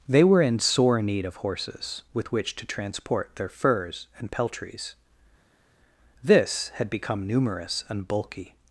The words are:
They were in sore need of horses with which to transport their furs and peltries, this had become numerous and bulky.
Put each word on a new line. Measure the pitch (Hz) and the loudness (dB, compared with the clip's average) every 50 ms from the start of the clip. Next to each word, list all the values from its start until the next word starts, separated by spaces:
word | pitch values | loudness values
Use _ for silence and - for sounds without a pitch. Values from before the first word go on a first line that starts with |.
| _ | _
They | - 127 143 170 | 4 6 6 8
were | 190 196 180 | 8 6 6
in | 156 127 117 110 | 6 4 2 0
sore | - - - - 127 123 120 113 | 0 0 4 4 4 4 4 2
need | 107 104 101 101 92 | 0 0 -2 -2 -4
of | 92 - | -6 -8
horses | - - 101 87 - - - - - - - - - _ _ - | -6 -6 -6 -4 -6 -8 -12 -12 -12 -12 -12 -12 -14 _ _ -6
with | 120 107 - | -6 -4 -2
which | - 113 98 - - | -2 -2 -2 -4 -8
to | - - | -10 -10
transport | - - - 101 101 98 - _ - 127 101 - - _ | -8 -8 -6 -6 -8 -8 -10 _ -2 -2 -2 -2 -6 _
their | - 98 92 | -10 -10 -10
furs | - - - 139 120 101 90 87 - - - _ _ | -6 0 2 2 2 2 -2 -8 -10 -14 -16 _ _
and | - 120 104 | -12 -12 -8
peltries, | - - 120 117 - - - - - - - - - _ _ _ _ _ _ _ _ _ _ _ _ _ _ _ _ _ _ _ _ _ _ _ _ _ | -4 -4 -4 -4 -4 -10 -14 -14 -14 -14 -14 -14 -16 _ _ _ _ _ _ _ _ _ _ _ _ _ _ _ _ _ _ _ _ _ _ _ _ _
this | 123 143 208 160 98 - - - - - - | 4 6 6 6 6 4 -4 -8 -8 -10 -4
had | - 120 101 | -6 -4 -4
become | - 104 - - 110 101 95 | -4 -6 -4 -4 -4 -4 -2
numerous | 98 113 131 131 113 95 87 85 - - - - - | 0 2 2 2 0 -2 -4 -6 -6 -8 -8 -6 -6
and | 110 101 92 - | -8 -8 -4 -2
bulky. | 104 104 104 - - - 90 - _ _ _ _ | -2 -4 -4 -6 -12 -14 -14 -16 _ _ _ _